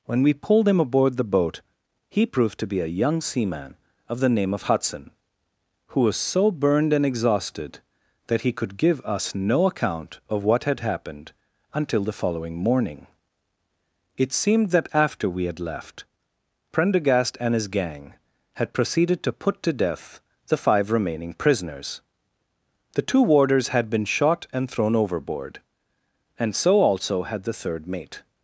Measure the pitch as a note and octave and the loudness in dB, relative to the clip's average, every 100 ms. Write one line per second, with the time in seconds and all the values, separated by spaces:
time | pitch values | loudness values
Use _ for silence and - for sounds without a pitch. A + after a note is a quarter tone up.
0 | - A#2+ C#3+ C#3+ - G#3+ G3+ F#3+ C3+ C3+ | -2 2 2 0 2 4 6 2 2 2
1 | C3+ B2+ A2 F#2+ E2 - _ _ _ _ | 2 0 0 2 2 -4 _ _ _ _
2 | _ G#3 A3+ C3 A2+ - G#2 F#2+ E2 F2 | _ -2 0 2 0 0 -4 -2 -2 0
3 | C3 E3 - C3 G#2 D#2 C2+ - _ _ | 0 0 -2 -2 -2 -4 -10 -20 _ _
4 | _ A#2+ C3 A2+ F#2+ G2+ - A2 - D2+ | _ 0 2 2 0 -2 0 0 0 -8
5 | C2+ _ _ _ _ _ _ _ _ C#3 | -16 _ _ _ _ _ _ _ _ 2
6 | A#2 - - F3+ G#3 E3 C#3+ D3 D3+ D3 | 2 2 -2 0 0 2 2 2 2 2
7 | C#3+ A#2+ A#2 G2+ - - D2+ - _ _ | 0 0 2 0 -2 -10 -10 -14 _ _
8 | _ _ - A2+ B2+ A#2 G#2 G2 E3 C#3+ | _ _ -4 0 0 -2 -6 0 0 0
9 | G#2+ G2 - G2 G2 C3 F#3 - G#2+ E2 | -4 -4 -4 -4 0 2 0 0 -4 -4
10 | D#2 - _ G#2 G2+ A#2+ - B2 A2 F2 | -10 -18 _ -2 2 2 0 -4 -4 -4
11 | - D2 D2 _ _ _ _ D3+ D3 A2 | -6 -14 -16 _ _ _ _ -6 -2 -2
12 | G2 - F#2+ E2 E2 E2 G2+ B2+ G2+ C#2+ | -2 -2 -4 -2 -6 -2 0 2 0 -6
13 | C2 _ _ _ _ _ _ _ _ _ | -18 _ _ _ _ _ _ _ _ _
14 | _ - C3 - G#3 A3+ G#3 E3+ - D3+ | _ -4 -2 0 2 2 4 2 2 0
15 | D3+ - G2+ F2+ F2 E2 E2+ D2 - - | 0 -2 -4 -2 -4 -4 -8 -8 -12 -20
16 | - _ _ _ _ _ _ - F#3 F#3 | -20 _ _ _ _ _ _ 0 2 2
17 | C#3+ B2+ B2 - A#2+ A#2 G2+ G2 E2+ D2 | 2 2 0 -4 -2 0 0 -4 -4 -8
18 | C#2 - _ _ _ - A#2+ - A#2+ - | -16 -20 _ _ _ -6 -4 -2 0 0
19 | E3+ F3 C3 - - F#3 F3+ C3+ F#2 D#2+ | 0 0 -2 -2 -4 -2 -4 0 -2 -2
20 | - - _ _ - D3+ - G#2 G2+ A2+ | -12 -20 _ _ -4 0 2 2 2 0
21 | F#2 D#2+ E2+ - D3 A#2+ F2 C#2 - - | 0 -4 -10 0 2 2 -2 -10 -12 -14
22 | _ _ _ _ _ _ _ _ _ - | _ _ _ _ _ _ _ _ _ -4
23 | - C4 A3 D3 C3+ C3+ A#2+ B2 A2 A2 | 2 2 6 6 6 2 2 0 0 -2
24 | G#2 - D3 E3+ - C3 B2+ - G#2+ A2+ | -2 0 0 0 -4 -6 -4 -2 0 2
25 | G#2 F2 D2 D2+ C#2 - _ _ _ _ | 0 -2 -4 -8 -8 -16 _ _ _ _
26 | _ _ _ _ A2+ - F3 G#3 C#3 F#2+ | _ _ _ _ -4 0 2 4 4 2
27 | - F#2+ - G#2+ G#2+ A2 F#2 E2 E2 F#2 | -2 -4 -2 -6 -6 -6 -6 -6 -6 -8
28 | D2 - _ _ | -10 -18 _ _